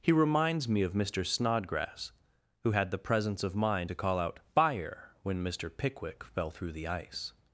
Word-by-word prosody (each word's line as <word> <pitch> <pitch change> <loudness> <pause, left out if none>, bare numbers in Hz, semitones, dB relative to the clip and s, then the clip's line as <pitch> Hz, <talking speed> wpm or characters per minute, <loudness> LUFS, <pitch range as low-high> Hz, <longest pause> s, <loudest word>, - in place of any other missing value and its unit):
He 170 - +6
reminds 155 -2 +5
me 105 -3 +3
of 95 0 0
Mister 100 -2 0
Snodgrass, 115 +1 0 0.5
who 115 - +3
had 100 -3 +3
the 95 - -2
presence 105 -1 0
of 95 -1 -1
mind 105 -4 +1
to 90 - -5
call 95 -1 0
out 85 -2 -3
"Fire!" - - +2
when 95 -2 -2
Mister 90 -1 -3
Pickwick - - -5
fell 85 -4 -4
through 85 +1 -8
the 80 +1 -7
ice. 85 -1 -5
100 Hz, 185 wpm, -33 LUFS, 90-110 Hz, 0.5 s, He